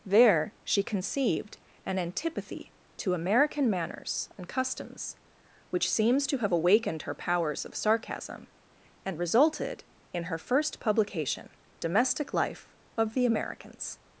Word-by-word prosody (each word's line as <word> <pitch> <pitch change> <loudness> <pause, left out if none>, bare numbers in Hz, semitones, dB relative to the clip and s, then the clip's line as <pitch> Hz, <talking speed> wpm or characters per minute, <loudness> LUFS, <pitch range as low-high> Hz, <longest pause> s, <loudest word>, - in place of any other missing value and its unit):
There 205 -4 +6
she 200 - +2
conceived 210 +3 -1 0.3
an 190 0 -1
antipathy 205 - -4 0.2
to 185 - 0
American 240 - +3
manners 180 -5 -2
and 180 -3 -10
customs, 260 +4 -4 0.5
which 360 - +1
seems 250 +6 +3
to 275 - +1
have 205 -4 0
awakened 175 0 +3
her 145 - -5
powers 170 -4 -1
of - - -12
sarcasm, 220 +1 -1 0.6
and 190 -4 -3
resulted 235 - +2 0.3
in 175 -1 -3
her 165 -1 -3
first 275 - 0
publication, 205 - 0 0.3
"Domestic 245 - +1
Life - - -2 0.2
of 225 -1 +1
the 250 0 +2
Americans." 230 -3 -3
210 Hz, 125 wpm, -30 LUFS, 175-250 Hz, 0.6 s, There